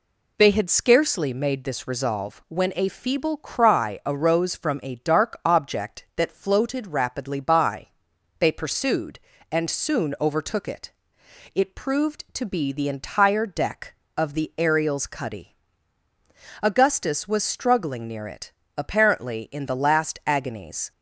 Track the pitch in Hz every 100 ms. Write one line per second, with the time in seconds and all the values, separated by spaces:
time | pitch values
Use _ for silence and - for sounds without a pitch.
0 | _ _ _ - 208 202 185 - - 247
1 | 302 - 143 123 143 139 131 120 - 123
2 | 127 107 101 - _ 165 185 185 196 -
3 | 247 269 311 302 - - 233 156 110 101
4 | - 143 165 170 180 - 160 139 135 123
5 | - 165 233 - 165 170 139 113 104 -
6 | _ - 165 _ 196 202 233 262 202 147
7 | 123 - 135 139 135 165 127 104 - _
8 | _ _ _ _ 165 - 151 - 269 175
9 | 90 - _ _ _ 160 165 - - 302
10 | 156 139 151 151 - 208 - - - _
11 | _ _ _ - - - 196 - - 277
12 | 302 - - - 214 180 139 139 143 139
13 | - - 202 214 220 170 120 - - _
14 | _ - 156 147 160 - 165 156 151 143
15 | - - 123 104 82 _ _ _ _ _
16 | _ _ _ _ - - 208 196 277 -
17 | 170 147 - 214 - - 247 247 170 123
18 | 113 110 107 69 - _ _ - 147 208
19 | 214 - 123 113 - 147 135 127 143 156
20 | 156 - - 143 127 110 80 - - _